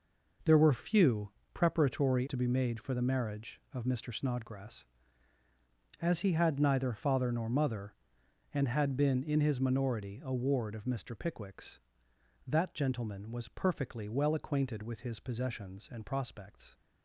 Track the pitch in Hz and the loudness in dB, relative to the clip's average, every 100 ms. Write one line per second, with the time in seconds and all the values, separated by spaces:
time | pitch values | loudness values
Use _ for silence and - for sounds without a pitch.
0 | _ _ _ _ - 156 151 123 - 214 | _ _ _ _ 6 8 8 4 2 6
1 | 156 107 104 _ _ - 170 - 139 - | 6 4 -4 _ _ 0 0 4 2 4
2 | 135 127 131 123 123 127 127 117 - 123 | 2 2 0 0 2 2 0 -2 -4 0
3 | 123 131 113 104 110 - _ 127 117 127 | 2 0 -2 -6 -10 -18 _ -4 -2 -2
4 | - - 131 123 117 101 101 - - _ | -4 -4 -2 -2 -6 -12 -12 -16 -20 _
5 | _ _ _ _ _ _ _ _ _ - | _ _ _ _ _ _ _ _ _ -4
6 | 170 175 196 160 170 139 147 135 131 110 | -2 0 2 2 2 4 2 2 0 -2
7 | 143 135 123 120 113 131 151 107 101 _ | 0 2 0 -2 0 0 0 -2 -8 _
8 | _ _ _ _ _ 147 135 135 143 131 | _ _ _ _ _ -2 0 0 0 2
9 | 143 127 156 151 151 127 131 131 135 113 | 2 2 2 2 2 2 2 2 0 -2
10 | 98 104 139 127 131 135 110 107 110 123 | -6 -8 -4 -2 0 0 -2 -4 -4 -4
11 | - 113 170 - 98 - - - _ _ | -6 -6 -6 -6 -12 -12 -18 -20 _ _
12 | _ _ _ _ - 151 180 - 135 123 | _ _ _ _ 0 0 0 -2 -2 0
13 | 113 98 107 120 - - 190 - 131 117 | -4 -6 -6 -8 -10 -2 -2 0 -6 -6
14 | 104 120 147 156 - 139 135 110 107 117 | -4 0 0 0 0 0 0 -2 -6 -6
15 | 120 113 - 117 127 - 95 95 - 117 | -6 -6 -6 -4 -4 -4 -10 -12 -12 -12
16 | 107 135 127 - 92 - - - _ _ | -6 -4 -4 -10 -16 -18 -20 -20 _ _